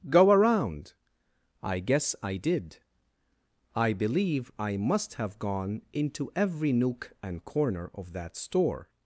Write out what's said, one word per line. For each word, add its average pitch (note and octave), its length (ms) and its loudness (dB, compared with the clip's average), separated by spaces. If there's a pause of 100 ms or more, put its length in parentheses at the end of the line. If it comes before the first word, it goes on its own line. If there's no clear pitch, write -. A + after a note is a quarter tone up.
Go F3+ 220 8
around! G3 640 2 (680)
I F#2+ 180 -2
guess B2+ 440 0
I G2 140 -2
did. G2 420 -2 (960)
I A2+ 180 2
believe C3 640 0
I G#2 180 -2
must B2 400 0
have G2+ 220 -6
gone G2 460 -4 (100)
into C#3+ 420 -4
every D#3 380 0
nook B2 480 0
and F2+ 240 -8
corner G2+ 480 -2
of F2+ 200 -10
that E2+ 220 -8
store. B2 540 -2 (160)